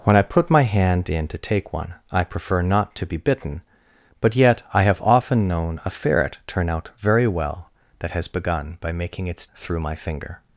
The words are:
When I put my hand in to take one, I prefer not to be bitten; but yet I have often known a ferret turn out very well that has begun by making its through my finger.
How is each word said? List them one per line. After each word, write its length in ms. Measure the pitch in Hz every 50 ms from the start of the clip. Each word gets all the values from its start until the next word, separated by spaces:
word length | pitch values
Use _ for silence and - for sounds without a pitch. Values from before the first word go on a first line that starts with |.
| -
When 120 | 214 208
I 80 | 101 196
put 260 | - - 180 170 -
my 140 | 165 151 135
hand 460 | 110 98 101 95 92 90 90 90 -
in 180 | 82 82 80
to 100 | 78 -
take 340 | - - - 110 101 - -
one, 220 | - 80 82 85 87 - _ _
I 120 | - 92 90
prefer 380 | - - - - - 95 90
not 340 | 87 90 98 104 101 - _
to 100 | - 98
be 120 | 85 87
bitten; 440 | 82 _ - 135 - - 71 71 82 _ _ _ _ _ _ _ _ _ _ _ _
but 160 | - 113 110
yet 280 | 127 131 123 113 - - - -
I 100 | 98 95
have 180 | 104 95 -
often 460 | - 107 117 127 - - 131 113 101
known 320 | 92 87 82 82 82 82 78 -
a 40 | 90
ferret 500 | - - - - 73 85 - - - - _
turn 220 | - - 95 87 85
out 200 | 82 82 - - _ _
very 280 | 101 104 107 117 123
well 420 | 113 90 85 78 73 76 85 82 _ _ _ _ _ _ _
that 120 | - 85
has 160 | - 85 82
begun 500 | - - 90 90 87 85 78 73 78 85 -
by 100 | - 85
making 360 | 85 85 87 87 - - 92
its 180 | 87 85 - - - _
through 260 | - - - 87 82
my 140 | 80 76 78
finger. 460 | - - 85 78 71 69 73 87 - _ _ _